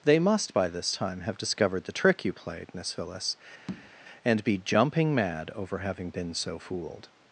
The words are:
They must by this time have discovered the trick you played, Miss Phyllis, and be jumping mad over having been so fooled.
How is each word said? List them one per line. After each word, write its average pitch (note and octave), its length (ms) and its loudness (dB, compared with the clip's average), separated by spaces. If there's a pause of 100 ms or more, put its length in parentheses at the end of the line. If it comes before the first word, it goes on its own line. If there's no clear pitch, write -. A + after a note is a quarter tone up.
They D3+ 140 8
must G3+ 340 2
by F#2+ 160 4
this F2 240 -4
time F#2 300 -4
have F#2+ 160 -4
discovered F#2+ 460 0
the - 80 -8
trick - 340 2
you F#2 80 0
played, E2+ 400 -10
Miss F2 180 -10
Phyllis, F2+ 460 -8 (880)
and A2 180 4
be G#2 140 2
jumping D3 580 4
mad E2+ 360 0
over F#2+ 280 -6
having F#2 320 -4
been F2 240 -6
so E2 240 -6
fooled. - 540 -8 (220)